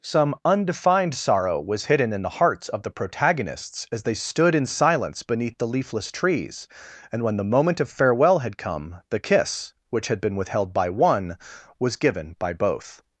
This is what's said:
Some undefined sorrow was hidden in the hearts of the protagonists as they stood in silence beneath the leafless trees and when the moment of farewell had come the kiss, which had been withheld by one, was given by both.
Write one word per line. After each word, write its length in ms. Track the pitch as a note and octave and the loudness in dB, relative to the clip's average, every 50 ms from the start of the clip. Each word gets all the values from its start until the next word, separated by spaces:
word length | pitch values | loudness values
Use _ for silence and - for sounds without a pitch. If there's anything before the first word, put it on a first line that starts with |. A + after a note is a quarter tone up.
| - | -12
Some 300 | - - D#3+ D3 D3 C#3 - _ | 0 2 2 2 2 0 0 _
undefined 680 | E3 F#3+ G3+ G3+ F3+ E3+ - - F#3 F3+ G3 F#3 E3+ B2+ | 2 2 2 2 -2 -4 0 2 4 4 4 2 0 -4
sorrow 480 | - - - G#2+ F#2+ F#2 F#2 E2+ D2 | -2 0 2 2 2 2 0 0 -2
was 240 | D#2 F#2+ G#2+ G#2+ - | -2 -2 -4 -4 2
hidden 260 | - D3 C#3 B2+ A2+ | 2 2 4 4 0
in 120 | G#2 G2 F#2+ | 0 -2 -4
the 60 | F2 | -6
hearts 400 | - - E3+ E3 C3 - - - | 0 2 2 2 2 -2 -6 -8
of 120 | - G#2 | -8 -6
the 80 | - G#2 | -6 -8
protagonists 960 | - - G#2+ F#2 - - C#3+ D#3+ F3+ C#3+ A2 D#2 C2 - - - - - - _ | -6 -6 -6 -6 -2 0 0 2 2 0 -4 -6 -8 -10 -12 -14 -12 -14 -8 _
as 100 | - A2+ | -8 -4
they 140 | - A#2+ A2+ | -2 -4 -4
stood 400 | - - - - - E3 F3 D#3+ | -4 -6 -4 0 2 4 4 4
in 100 | D3+ C3+ | 2 0
silence 560 | - - - C#3+ D#3 E3+ C#3 G2+ D2+ - - | 0 0 2 2 2 4 2 -2 -4 -6 -10
beneath 380 | - - A#2+ A2+ A#2+ A#2 - - | -4 -4 -2 -2 -2 -4 -4 -4
the 80 | A#2+ | -4
leafless 440 | A#2 A#2+ C3 C3 - - G#2+ G2 - | -2 -2 -4 -4 -4 -6 -6 -6 -6
trees 560 | - - - F#3 F3 A#2 D2+ A1 - - - _ - - - - - - - - | -6 -2 0 2 2 0 -2 -6 -10 -16 -18 _ -20 -20 -20 -20 -20 -20 -12 -8
and 120 | - A#2 A#2 | -4 -2 0
when 140 | A2 G#2+ | 0 0
the 60 | G2+ G2+ | 0 0
moment 360 | G2+ A#2 C3 D3+ F3 F3 - | 2 4 4 4 4 2 0
of 100 | D3 - | -2 -4
farewell 500 | - - C#3 B2+ A#2+ A#2 D3 F3 F#3+ E3 | 0 2 4 4 6 6 6 4 4 4
had 180 | A#2+ A2+ G#2+ | 0 -4 -8
come 440 | - - G2+ E2+ D2 D2 E2 F2 F2+ _ _ | -6 -6 -6 -6 -6 -8 -10 -14 -16 _ _
the 80 | A2+ G#2 | -4 -4
kiss, 540 | - - G3 - - - - - - - _ _ _ _ | 0 2 2 2 2 0 -4 -10 -12 -14 _ _ _ _
which 160 | - A2+ - | -4 -4 -2
had 120 | - A#2 F#2+ | -2 -4 -2
been 160 | - G#2 G2 | -2 -2 -2
withheld 380 | G2 F#2+ - - G#2+ G2 F#2 F#2 | -2 -4 -2 0 -2 -2 0 0
by 160 | G2 F#2 F2+ | 0 0 0
one, 480 | F#2 A2 D#3+ F3+ C#3 G2+ F#2+ E2+ E2 - - - - - - - _ _ | 2 2 2 4 4 2 -2 -6 -8 -12 -16 -20 -20 -20 -20 -20 _ _
was 180 | B2 B2 A2 | -2 -2 -2
given 380 | - - C#3 G2+ F2+ D#2 D2+ E2+ _ | 2 2 2 2 0 -8 -10 -8 _
by 140 | F#2 F2 F2 | -4 -4 -2
both. 500 | E2 G#2+ G2 D2 A#1+ - - - - _ _ _ _ | 0 0 0 0 -2 -8 -16 -20 -20 _ _ _ _